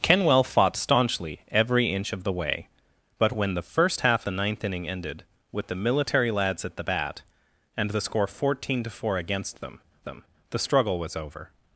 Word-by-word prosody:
Kenwell 165 -7 +6
fought - - +3
staunchly 100 - +1
every 120 +1 +3
inch 95 +2 -3
of 95 - -6
the 100 - -1
way, 90 -4 -3 0.5
but 110 -1 +4
when 100 -3 -1
the 90 - -2
first 170 - +1
half 115 -2 +3
the 100 - -4
ninth 100 +3 -2
inning 90 -3 -4
ended, 85 -5 -7 0.3
with - - -5
the - - -5
military 120 +3 +2
lads 95 -4 -1
at - - -8
the - - -6
bat - - -3 0.6
and 105 -1 -1
the 105 0 -1
score 100 0 0
fourteen 135 +1 -2
to 115 - -7
four 100 -2 -3
against 95 +3 -4
them - - -12 0.2
them, - - -12 0.3
the - - -3
struggle 90 - +2
was 85 -1 -6
over. 80 -1 -10
100 Hz, 190 wpm, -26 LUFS, 90-120 Hz, 0.6 s, Kenwell